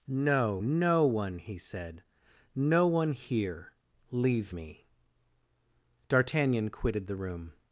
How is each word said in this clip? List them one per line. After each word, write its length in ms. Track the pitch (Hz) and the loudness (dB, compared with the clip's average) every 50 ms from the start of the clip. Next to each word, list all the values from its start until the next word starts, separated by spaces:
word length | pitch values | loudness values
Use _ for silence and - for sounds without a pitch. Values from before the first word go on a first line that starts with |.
| _ | _
"No, 560 | - 131 135 143 147 143 135 120 107 101 92 | -4 -4 0 2 2 2 2 2 2 0 0
no 440 | 104 123 151 170 175 175 170 165 156 | -2 0 0 2 2 2 4 4 4
one," 340 | 139 113 107 101 95 90 85 | 4 2 0 -2 -2 -6 -8
he 200 | - 107 101 87 | -10 -10 -10 -10
said; 440 | - - - 92 87 82 80 85 _ _ _ _ _ _ _ _ _ _ _ | -10 -10 -8 -8 -8 -10 -12 -16 _ _ _ _ _ _ _ _ _ _ _
"no 320 | 131 139 147 160 170 180 | -2 2 4 4 4 4
one 260 | 175 165 165 160 156 | 4 2 2 0 0
here! 600 | 139 - - - 127 110 101 92 85 80 - - _ _ _ _ _ _ _ _ | -2 -4 -4 -2 -2 0 0 -2 -4 -8 -14 -20 _ _ _ _ _ _ _ _
Leave 440 | 123 123 123 131 123 113 101 98 | -2 0 2 2 2 0 -2 -4
me." 340 | 92 85 80 78 - - _ _ _ _ _ _ _ _ _ _ _ _ _ _ _ _ _ _ _ _ _ _ _ _ _ _ | -8 -10 -10 -12 -16 -20 _ _ _ _ _ _ _ _ _ _ _ _ _ _ _ _ _ _ _ _ _ _ _ _ _ _
D'Artagnan 600 | 135 127 127 - - 156 143 131 123 113 107 107 | 2 2 4 2 0 0 2 2 2 2 0 -2
quitted 380 | - - - 120 101 - 92 | -4 -2 -2 0 0 -2 -4
the 80 | 98 101 | -4 -6
room. 400 | 95 95 92 87 85 85 80 - _ _ _ | -6 -6 -8 -8 -8 -10 -14 -16 _ _ _